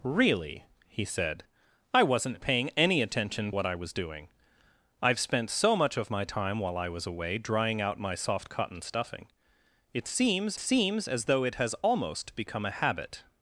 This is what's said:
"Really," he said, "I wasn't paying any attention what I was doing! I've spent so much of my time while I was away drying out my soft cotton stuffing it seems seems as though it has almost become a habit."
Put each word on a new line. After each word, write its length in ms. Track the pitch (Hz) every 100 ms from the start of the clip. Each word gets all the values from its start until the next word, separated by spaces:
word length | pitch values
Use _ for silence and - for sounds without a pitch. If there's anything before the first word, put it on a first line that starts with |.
"Really," 600 | 127 170 247 104 76 - - _ _
he 180 | -
said, 380 | 101 - 82 78 - _ _ _ _
"I 100 | 254
wasn't 380 | 180 120 131 117
paying 280 | - 123 139 -
any 240 | 175 175
attention 500 | 110 123 104 - 104
what 160 | 98 92
I 80 |
was 180 | 90 87
doing! 360 | - 85 76 76 _ _ _ _ _ _ _
I've 160 | 123 120
spent 320 | - 127 113
so 260 | - 208 214
much 200 | 143 -
of 140 | 107
my 140 | 101
time 340 | 101 107 98 107
while 180 | 92 87
I 120 | 87
was 180 | 85 90
away 320 | 87 85 104
drying 420 | 110 110 110 110
out 180 | 101 -
my 160 | 101
soft 340 | 90 - 98 -
cotton 340 | - - 87
stuffing 460 | - 113 117 - - _ _ _ _ _ _
it 120 | 123 -
seems 520 | - 247 185 208 -
seems 500 | - 254 190 214 -
as 180 | 127 -
though 180 | 135
it 120 | 127 -
has 180 | 120 -
almost 600 | 208 240 87 - - -
become 300 | 110 110 104
a 60 |
habit." 520 | - 143 - - - _ _